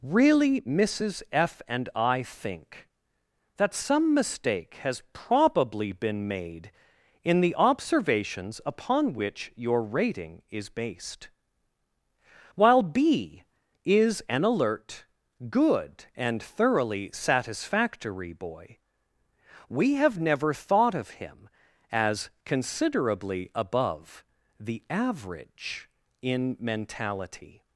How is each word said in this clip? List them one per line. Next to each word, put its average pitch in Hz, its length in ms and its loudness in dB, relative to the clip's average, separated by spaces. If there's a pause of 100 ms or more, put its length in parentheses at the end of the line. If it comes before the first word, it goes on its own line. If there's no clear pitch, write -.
"Really 269 640 4
Missus 196 560 -2 (100)
F 160 360 0
and 120 280 -2
I 123 280 2
think - 640 -10 (680)
that 202 180 0
some 302 400 2
mistake 113 640 -2
has 127 220 -4 (100)
probably 131 800 2
been 104 360 -2
made 87 440 -8 (520)
in 175 180 4
the 175 120 2
observations 147 1120 0
upon 254 480 -2
which - 420 -6
your 120 280 0
rating 104 680 -4
is 104 200 -8
based. - 600 -10 (1200)
While 233 300 6
B 160 600 0 (420)
is 214 440 4
an 131 160 0
alert, 156 640 -2 (420)
good 127 560 0 (100)
and 120 280 -2
thoroughly 120 680 0
satisfactory 117 1200 -2
boy, 80 440 -12 (920)
we 208 280 2
have 269 240 2
never 151 340 2
thought 214 400 2
of 131 240 -8
him 87 320 -16 (420)
as 107 380 0 (160)
considerably 113 1080 -2
above 98 680 -4 (360)
the 113 320 -6
average 151 1000 -6 (320)
in 127 380 -2
mentality. 104 1040 -8 (120)